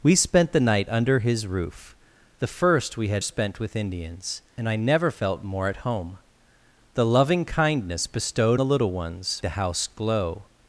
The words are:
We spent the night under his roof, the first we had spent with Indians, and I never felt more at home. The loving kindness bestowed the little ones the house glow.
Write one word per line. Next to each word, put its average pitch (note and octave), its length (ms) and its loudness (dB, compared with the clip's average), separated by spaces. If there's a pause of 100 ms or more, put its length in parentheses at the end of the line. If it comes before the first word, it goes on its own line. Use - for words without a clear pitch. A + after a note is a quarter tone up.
We E3 120 8
spent F3 360 4
the E3 80 4
night G#2+ 300 4
under A#2 300 2
his A2+ 260 0
roof, F#2 480 -6 (460)
the B2 80 -2
first E3+ 480 0
we G#2+ 140 -2
had G#2 120 0
spent G2+ 400 -4
with A2 160 -6
Indians, F#2 640 -6 (160)
and A2+ 100 -4
I A2 100 0
never D3 340 2
felt F#2+ 320 -2
more F#2+ 240 -2
at G2 160 -4
home. F#2+ 360 -4 (760)
The A#2 120 2
loving C#3 380 4
kindness C3 640 -2
bestowed A#2 540 0
the C3+ 100 2
little B2+ 280 2
ones F2+ 500 -6
the F#2+ 60 -2
house F2+ 380 -4
glow. G2+ 640 -4 (180)